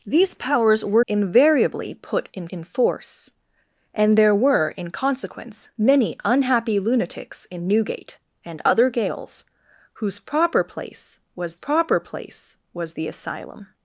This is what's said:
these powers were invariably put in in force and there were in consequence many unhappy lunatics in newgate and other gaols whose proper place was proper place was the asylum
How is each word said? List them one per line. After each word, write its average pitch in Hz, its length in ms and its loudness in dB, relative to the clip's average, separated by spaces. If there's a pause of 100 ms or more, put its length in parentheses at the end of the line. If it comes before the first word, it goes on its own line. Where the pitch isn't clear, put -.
these 330 280 2
powers 226 500 2
were 214 220 4
invariably 208 880 2
put - 400 -4
in 175 160 -8
in 170 140 -8
force - 680 -2 (640)
and 214 240 4
there 214 160 6
were 202 360 2
in 175 200 -8
consequence - 880 -4
many 233 480 4
unhappy 233 540 2
lunatics - 720 -2
in 175 160 -6
newgate - 500 -2 (260)
and 165 220 -12
other 247 240 4
gaols - 540 -4 (500)
whose 101 260 -2
proper 311 440 0
place - 560 -8 (160)
was 175 200 -6
proper 302 460 0
place - 580 -10 (160)
was 170 200 -8
the 160 140 -6
asylum - 600 -6 (180)